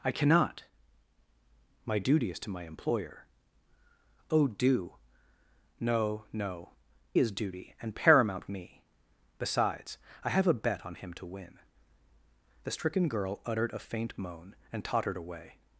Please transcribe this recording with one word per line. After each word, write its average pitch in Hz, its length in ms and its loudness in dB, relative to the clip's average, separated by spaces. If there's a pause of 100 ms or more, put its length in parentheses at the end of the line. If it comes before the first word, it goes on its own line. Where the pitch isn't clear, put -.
"I 131 80 2
cannot. 147 540 4 (1200)
My 110 140 0
duty 127 320 2
is - 80 -8
to - 100 -8
my 90 140 -6
employer." 80 640 -4 (1000)
"Oh, 156 180 6
do!" 113 480 2 (840)
"No, 110 540 0
no. 95 380 -6 (460)
Is 117 140 2
duty, 95 480 -6
and 113 160 -8
paramount 117 520 6
me. 95 360 -10 (540)
Besides, - 600 -2 (260)
I 120 60 -2
have 185 160 2
a 175 80 4
bet 110 300 -2
on 90 120 -8
him 90 180 -10
to - 120 -10
win." 90 340 -12 (1040)
The 117 60 -4
stricken 170 380 0
girl 101 380 -2
uttered 113 260 0
a 107 60 -8
faint 113 400 -6
moan, 87 380 -10 (160)
and 107 120 -6
tottered 104 320 -2
away. 82 420 -12 (220)